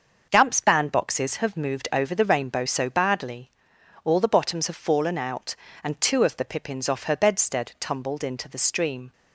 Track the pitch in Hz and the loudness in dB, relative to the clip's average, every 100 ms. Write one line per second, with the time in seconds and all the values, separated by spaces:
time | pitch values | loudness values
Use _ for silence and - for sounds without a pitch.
0 | _ _ _ 202 262 - - 160 147 131 | _ _ _ 6 6 4 4 4 4 0
1 | - - 135 - 220 170 143 135 - 135 | 0 -4 -4 -2 -4 -2 -4 -4 -2 -2
2 | 139 180 208 151 131 127 127 - 127 175 | 0 0 2 2 0 -4 -2 -2 0 0
3 | 190 196 123 120 123 _ _ _ _ - | 0 0 -4 -12 -16 _ _ _ _ -6
4 | 160 170 214 190 151 170 151 160 - 147 | 0 2 4 4 2 -6 -6 -4 0 2
5 | 160 170 127 127 - - - - 147 151 | 2 -2 -4 -6 -10 -14 -18 -10 -8 -2
6 | - 269 180 - - 156 - 131 131 131 | 0 2 2 0 -6 -6 -8 -6 -4 -4
7 | - 147 208 196 - 131 120 - - 135 | -2 2 2 2 -2 -4 -6 -10 -6 -4
8 | 131 147 135 127 131 131 - - 160 127 | -4 -6 -6 -6 -10 -4 -2 0 -4 -4
9 | 123 _ _ | -14 _ _